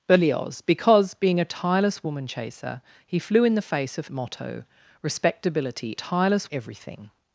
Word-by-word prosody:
Berlioz 180 -4 +3
because, 200 +3 +5
being 185 -3 +2
a 170 - +2
tireless 190 +4 0
woman 145 -4 -6
chaser, 125 +1 -9 0.2
he 175 - -2
flew 220 +8 +3
in 235 -2 +4
the 210 - +1
face 135 -8 -4
of 160 - -7
motto, 120 - -8 0.4
"respectability 155 - -2
tireless 190 +1 0
everything". 110 -5 -11
165 Hz, 140 wpm, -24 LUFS, 130-190 Hz, 0.4 s, because